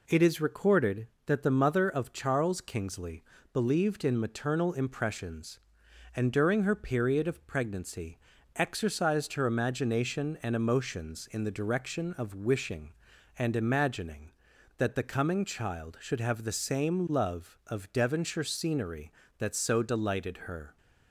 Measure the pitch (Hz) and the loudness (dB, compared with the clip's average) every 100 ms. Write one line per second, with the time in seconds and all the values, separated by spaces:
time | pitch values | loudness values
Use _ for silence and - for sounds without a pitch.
0 | - 165 170 160 151 - 196 190 110 101 | 2 6 6 4 -2 2 4 6 4 0
1 | 113 _ - 143 143 131 143 180 190 143 | -8 _ -2 2 4 6 6 4 2 0
2 | 120 - 135 135 170 180 - 117 98 - | -4 -4 0 2 2 -2 -4 -4 -4 -6
3 | 87 80 _ - _ 131 120 151 208 202 | -8 -10 _ -20 _ 0 2 4 2 0
4 | 139 120 110 - 147 160 175 147 131 - | 0 2 0 -4 -2 0 0 0 -4 -2
5 | 110 - 90 80 78 - _ _ _ - | -4 -2 -10 -10 -14 -18 _ _ _ -20
6 | - - 123 135 160 214 196 208 - 127 | -12 -2 0 4 4 4 2 0 0 0
7 | 123 139 156 - - 139 117 98 90 - | 2 2 0 -6 -4 -2 -2 -4 -8 -10
8 | 82 82 _ - _ - - - 214 - | -10 -12 _ -20 _ -2 -2 0 -2 2
9 | 165 151 143 143 131 117 120 127 123 113 | 2 2 0 0 2 2 0 0 0 2
10 | 123 - 147 156 117 117 113 127 127 95 | 0 -2 -4 -4 -2 0 4 2 0 -8
11 | 80 80 - 110 107 107 104 123 - - | -8 -12 -8 -4 -4 -2 -2 -2 -2 -6
12 | 170 175 110 98 107 131 - 82 78 - | -6 -4 -6 -2 2 2 0 -8 -10 -20
13 | - - - - 120 113 113 135 143 117 | -20 -20 -20 -4 0 2 2 2 2 0
14 | 82 73 76 _ _ _ - _ 120 131 | -8 -12 -18 _ _ _ -20 _ 0 0
15 | 127 135 147 190 196 - 107 82 80 - | -4 -2 0 0 -2 -4 -4 -4 -10 -14
16 | - 131 117 113 113 - - 135 151 180 | -6 -2 0 -2 -4 -4 -2 0 0 0
17 | 175 143 98 87 - - - 110 95 127 | 0 0 0 -2 -10 -20 -8 -8 -4 0
18 | 123 156 170 - 143 - 165 151 90 80 | 2 0 -2 -4 -4 -4 -2 -2 -2 -6
19 | 76 _ _ _ 107 - - 113 117 117 | -12 _ _ _ -4 -2 2 2 2 0
20 | 107 98 92 90 - 85 73 _ _ _ | 0 -2 -4 -10 -10 -10 -12 _ _ _
21 | _ | _